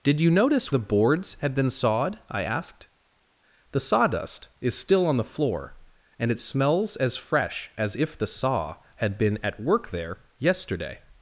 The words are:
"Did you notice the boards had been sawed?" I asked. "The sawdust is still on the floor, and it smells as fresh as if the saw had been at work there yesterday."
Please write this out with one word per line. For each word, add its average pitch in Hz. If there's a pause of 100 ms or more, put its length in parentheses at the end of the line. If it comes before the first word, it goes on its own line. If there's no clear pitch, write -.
"Did 147
you 165
notice 247
the 135
boards 113
had 135
been 135
sawed?" 123 (100)
I 101
asked. - (800)
"The 139
sawdust - (120)
is 123
still 185
on 143
the 110
floor, 92 (420)
and 117
it 113
smells 151
as 123
fresh -
as 104
if 143
the 107
saw 98 (180)
had 101
been 107
at 104
work -
there 85 (220)
yesterday." 98 (200)